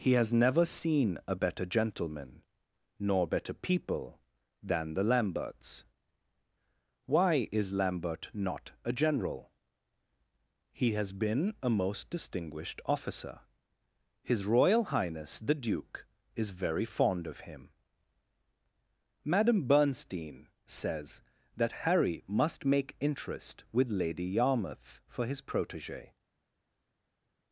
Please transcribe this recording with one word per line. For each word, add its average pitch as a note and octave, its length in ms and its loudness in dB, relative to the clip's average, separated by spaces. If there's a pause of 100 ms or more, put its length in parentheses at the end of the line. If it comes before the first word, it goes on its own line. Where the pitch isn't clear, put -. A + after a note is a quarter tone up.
He B2+ 120 4
has A#2 200 4
never C3 320 6
seen C#3+ 600 2
a F#2+ 80 0
better F#2 320 0
gentleman, D#2+ 760 -2 (580)
nor F#2+ 260 4
better E2+ 260 -2
people, E2 680 -4 (420)
than E2 320 -2
the F#2 80 0
Lamberts. G2 840 -2 (1200)
Why D#3+ 440 2
is G2+ 240 0
Lambert F2+ 580 -2
not F#2+ 420 -4 (100)
a A#2+ 80 -2
general? A#2+ 580 -2 (1200)
He A#2+ 200 0
has G#2 200 -2
been A2 420 -2 (100)
a B2 60 0
most G2+ 420 -2
distinguished E2 760 -8
officer: - 540 -4 (840)
his G2+ 240 0
Royal D3+ 480 4
Highness E2 460 -2
the D3 180 0
Duke A2 480 -4 (300)
is G2 260 -4
very F2 240 0
fond F#2+ 400 0
of D#2 240 -10
him. C2+ 220 -16 (1500)
Madame G3 400 4
Bernstein G#2 800 2 (220)
says D#2 540 -4 (340)
that A#2 300 0
Harry B2+ 420 2
must A#2+ 360 0
make C#3 360 2
interest - 720 -4
with A#2+ 260 2
Lady F2 320 -2
Yarmouth A2 760 0
for - 180 -4
his C#3 160 -6
protege. D#2 720 -6 (1400)